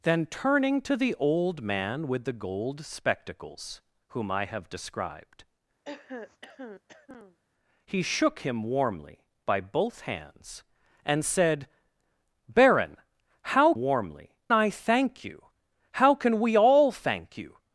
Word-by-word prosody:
Then 165 -1 +1
turning 270 - +1
to 280 +2 -2
the 260 -1 0
old 160 +3 -1
man 105 +8 -4
with 130 -2 -4
the 135 - -4
gold 110 +8 -8
spectacles, - - -7 0.3
whom - - -7
I - - -2
have - - -11
described, - - -11 2.4
he 190 - -3
shook 305 - 0
him 125 -7 -5
warmly 115 - -4 0.2
by 100 - 0
both 195 - -4
hands 85 - -11 0.4
and 145 +1 0
said: 155 -8 +1 0.8
"Baron, 255 +3 +5 0.6
how 310 +5 +7
warmly 115 - -4 0.2
I 215 -2 +5
thank 240 +5 0
you? - - -15 0.5
How 270 +3 +6
can 240 -5 +1
we 225 -1 +3
all 275 +4 +7
thank 95 - -5
you? - - -14
160 Hz, 120 wpm, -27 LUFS, -, 2.4 s, how